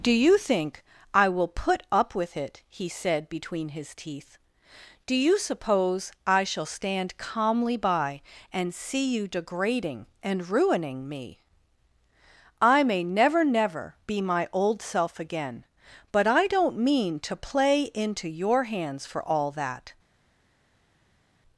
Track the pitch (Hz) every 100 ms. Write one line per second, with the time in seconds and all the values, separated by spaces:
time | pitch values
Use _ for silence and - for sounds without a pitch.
0 | 240 233 285 403 - 208 151 - _ -
1 | - 196 196 180 175 - - 320 - 196
2 | 226 208 175 160 139 - _ - 180 -
3 | 190 156 156 160 - 170 156 156 147 -
4 | 160 139 - - _ _ _ - - _
5 | - 254 285 403 - 247 226 196 185 185
6 | - - - 190 190 - 156 - 196 190
7 | 185 - - 226 220 233 240 240 196 175
8 | 139 143 - - - 190 180 - - 269
9 | 269 233 202 185 165 175 196 247 175 117
10 | 107 _ 196 190 175 220 381 220 151 131
11 | 135 147 120 - _ _ _ _ _ _
12 | _ _ _ - - _ 226 277 269 190
13 | 175 196 262 330 302 226 214 156 - _
14 | - 208 190 175 175 185 202 220 - 196
15 | 170 - 160 165 139 117 - _ - -
16 | _ 208 202 269 381 392 330 202 247 285
17 | 190 151 - - - 277 269 285 277 214
18 | 214 202 175 160 196 254 233 214 156 139
19 | - 160 - 156 143 147 135 127 - -
20 | _ _ _ _ _ _ _ _ _ _
21 | _ _ _ _ _